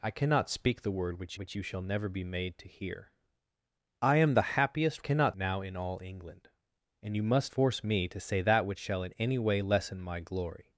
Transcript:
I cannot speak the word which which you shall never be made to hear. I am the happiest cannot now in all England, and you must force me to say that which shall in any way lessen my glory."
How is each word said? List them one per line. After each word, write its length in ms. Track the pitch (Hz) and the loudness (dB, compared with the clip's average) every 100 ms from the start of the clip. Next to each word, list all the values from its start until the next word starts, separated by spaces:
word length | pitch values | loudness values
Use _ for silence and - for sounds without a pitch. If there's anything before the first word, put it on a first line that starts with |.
I 80 | 110 | -6
cannot 380 | - 143 147 - | -2 2 2 2
speak 320 | - 127 120 | -2 -2 0
the 100 | 104 | -4
word 280 | 95 87 87 | -2 -2 -4
which 180 | 92 - | -10 -10
which 160 | 95 | -8
you 80 | 104 | -8
shall 200 | 92 95 | -6 -6
never 260 | 92 104 104 | -4 -2 -2
be 160 | 95 | -4
made 340 | 90 90 90 - | -4 -4 -4 -6
to 100 | - | -20
hear. 440 | - 95 87 - _ _ _ _ _ _ _ _ _ | -10 -8 -8 -14 _ _ _ _ _ _ _ _ _
I 140 | 123 147 | 4 6
am 180 | 156 | 6
the 80 | 117 | 6
happiest 640 | - - 139 156 156 - | 4 0 0 2 -2 -2
cannot 380 | - 147 135 | -2 2 2
now 260 | 95 95 95 | 2 -2 -2
in 140 | 95 92 | -4 -6
all 240 | 90 92 | -4 -6
England, 460 | 92 95 87 87 - _ _ _ _ _ | -8 -12 -14 -16 -20 _ _ _ _ _
and 140 | 107 104 | -4 -2
you 60 | |
must 300 | 107 131 - | 2 2 2
force 360 | - 135 - | 2 2 2
me 240 | 107 104 90 | 0 0 0
to 100 | 95 | -6
say 220 | - 98 | -2 0
that 240 | 92 110 98 | 4 4 2
which 120 | 95 | -4
shall 260 | - 95 | -4 -4
in 100 | 92 - | -4 -4
any 200 | 117 131 | -2 0
way 240 | 107 101 | 2 2
lessen 400 | 98 101 - 95 | 4 2 2 -8
my 200 | 90 87 | -6 -8
glory." 460 | 82 92 87 78 _ | -6 -4 -4 -8 _